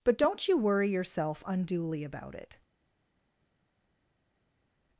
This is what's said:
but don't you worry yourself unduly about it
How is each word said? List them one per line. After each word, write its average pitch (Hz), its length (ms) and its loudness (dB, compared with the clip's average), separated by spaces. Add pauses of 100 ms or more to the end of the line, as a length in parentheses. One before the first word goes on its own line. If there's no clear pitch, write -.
but 240 140 4
don't - 300 2
you 370 100 6
worry 202 320 2
yourself 175 560 -2
unduly 170 580 -2
about 139 300 -10
it - 240 -16 (2500)